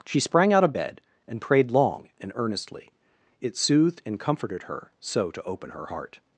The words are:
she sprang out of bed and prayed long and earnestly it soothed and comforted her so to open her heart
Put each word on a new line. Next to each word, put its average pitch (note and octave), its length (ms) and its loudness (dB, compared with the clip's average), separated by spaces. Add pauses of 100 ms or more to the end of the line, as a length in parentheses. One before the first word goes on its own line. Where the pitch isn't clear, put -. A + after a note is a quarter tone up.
she - 140 0
sprang F#3 340 4
out F#3+ 100 6
of D#3 100 2
bed D#2+ 300 -6 (260)
and A2+ 140 -8
prayed C3+ 300 4
long A#2 380 0 (100)
and G2 160 -10
earnestly A2 560 -8 (500)
it B2 160 -6
soothed D#3 480 2
and G#2 140 -6
comforted G#2+ 440 -4
her - 360 -12
so F#2+ 320 -2
to - 120 -12
open - 280 -10
her D2+ 160 -12
heart D#2+ 320 -12 (180)